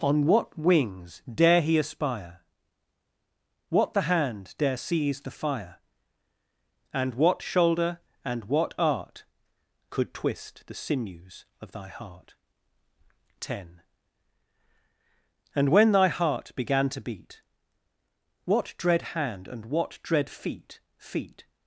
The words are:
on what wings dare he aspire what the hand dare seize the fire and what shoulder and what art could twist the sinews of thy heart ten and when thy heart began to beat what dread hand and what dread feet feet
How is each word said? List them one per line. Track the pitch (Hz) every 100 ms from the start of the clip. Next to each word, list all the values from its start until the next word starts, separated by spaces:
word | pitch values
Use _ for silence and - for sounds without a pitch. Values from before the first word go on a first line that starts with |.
on | 143 147
what | 147 214 - -
wings | 156 170 117 92 87 - -
dare | 113 165 175
he | 156 160
aspire | 147 - 147 117 87 87 _ _ _ _ _ _ _ _ _ _ _ _ _
what | 175 226
the | 202 151
hand | 175 139 107 98 -
dare | 143 131
seize | - 170 147 135
the | 131
fire | - 151 127 87 - _ _ _ _ _ _ _ _ _ _ _
and | 139 131 117
what | 165 -
shoulder | - 180 170 165 170 170 _ _
and | 131 123
what | 104 147 165 -
art | 165 117 - - - _ _ _ _ _ _
could | - 123
twist | - 147 107 - - -
the |
sinews | - - 139 104 85 92 - _ _
of | 104
thy | 107 95
heart | - 104 87 - _ _ _ _ _ _ _ _ _ _ _
ten | - 110 87 87 _ _ _ _ _ _ _ _ _ _ _ _ _ _ _ _ _ 147
and | 139
when | 175 220
thy | 202 185
heart | - 170 123 -
began | - 120 135 139
to | 131
beat | 110 95 - - _ _ _ _ _ _ _ _ _ _
what | - 226 - -
dread | 175 170 -
hand | 165 135 95 92
and | 117 107
what | 156 - -
dread | - 156 139
feet | - - 101 - - _ _
feet | - 165 92 - _ _